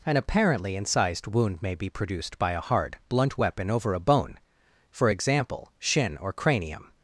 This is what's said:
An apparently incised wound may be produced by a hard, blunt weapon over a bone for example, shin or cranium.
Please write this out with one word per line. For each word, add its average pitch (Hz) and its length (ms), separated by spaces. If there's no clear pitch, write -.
An 147 140
apparently 131 580
incised 98 520
wound 104 340
may 92 140
be 95 140
produced 92 500
by 87 140
a 82 80
hard, 95 360
blunt 127 300
weapon 98 320
over 110 240
a 90 60
bone 87 400
for 123 200
example, 120 720
shin 98 400
or 95 140
cranium. 92 600